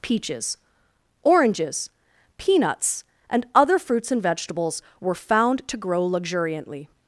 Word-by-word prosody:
Peaches, 230 -4 -3 0.7
oranges, 240 - +3 0.5
peanuts, 385 -2 +2 0.3
and 240 -1 0
other 370 +7 +7
fruits 235 -5 -2
and 245 -3 +1
vegetables 165 -2 -2 0.2
were 185 -1 -2
found 230 +7 +1
to 265 - -4
grow 180 -3 -1
luxuriantly. 165 -5 -4
185 Hz, 110 wpm, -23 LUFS, 170-245 Hz, 0.7 s, other